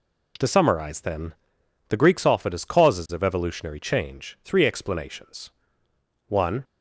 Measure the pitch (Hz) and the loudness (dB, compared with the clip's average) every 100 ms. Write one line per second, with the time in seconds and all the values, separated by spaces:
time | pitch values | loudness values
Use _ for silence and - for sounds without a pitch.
0 | _ _ _ - 127 196 151 82 76 - | _ _ _ -4 2 4 4 2 -2 -8
1 | - 80 82 - _ _ _ _ _ 107 | -8 -6 -10 -12 _ _ _ _ _ 2
2 | 156 185 151 113 101 87 - 175 160 90 | 2 4 2 2 -2 -8 -2 4 4 4
3 | 82 85 95 90 87 - 80 73 - 131 | -6 -2 -2 0 -4 -6 -12 -10 -4 -4
4 | 71 69 - - - 190 135 - - 87 | -4 -12 -18 -20 -2 2 2 0 -6 -6
5 | 71 - - - - _ _ _ _ _ | -6 -16 -18 -18 -20 _ _ _ _ _
6 | _ _ _ 101 87 117 - _ | _ _ _ 0 0 -2 -8 _